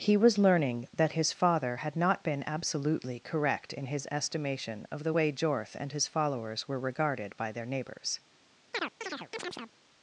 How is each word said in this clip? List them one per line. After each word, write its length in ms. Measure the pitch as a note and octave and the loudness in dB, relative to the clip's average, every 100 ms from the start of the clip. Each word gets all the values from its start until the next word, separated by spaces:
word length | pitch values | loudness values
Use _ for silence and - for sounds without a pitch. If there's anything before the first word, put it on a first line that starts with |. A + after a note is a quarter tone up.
He 160 | - G#3 | 6 8
was 220 | A3+ G3+ | 8 8
learning 480 | G3 F3 C3+ A#2+ A#2 | 6 6 4 0 -4
that 160 | - D#3+ | 0 2
his 200 | D#3+ D#3 | 2 -2
father 440 | - F3+ E3 B2+ | 2 2 4 0
had 240 | B2 D3+ D#3 | -2 -4 2
not 260 | F3 - | 2 2
been 220 | E3 C#3+ | 0 -2
absolutely 720 | - D#3 - D3+ C#3+ D#3+ B2+ A#2+ | -4 -4 -2 -2 0 0 -2 -8
correct 560 | - D#3+ D3 A2+ - | -4 0 0 0 -4
in 140 | - C3 | -8 -6
his 200 | D3 - | -6 -4
estimation 720 | C#3+ - D#3+ C#3+ C3+ - G#2+ - | -4 -2 -4 -4 -4 -6 -8 -8
of 120 | D3 | -6
the 100 | D#3 | 0
way 200 | D#3+ D#3 | 2 0
Jorth 460 | C3+ D#3+ B2+ G#2+ - | 2 0 0 -2 -8
and 140 | C#3+ | -6
his 160 | C#3+ - | -4 -2
followers 580 | D#3+ D3+ B2+ A2 A2 - | 0 0 -2 -6 -8 -6
were 140 | C3+ | -4
regarded 560 | C3 B2+ D3+ B2+ G2+ - | -4 0 -2 0 -8 -6
by 160 | A2+ | -6
their 120 | A2+ | -6
neighbors. 540 | A#2 C3+ A#2+ - - - _ _ _ _ _ A4+ F#4+ _ G#4+ C#4+ E3 A4+ F4+ - A3+ _ _ _ | -4 -6 -6 -8 -8 -8 _ _ _ _ _ -6 -6 _ -8 -8 -8 -8 -8 -8 -14 _ _ _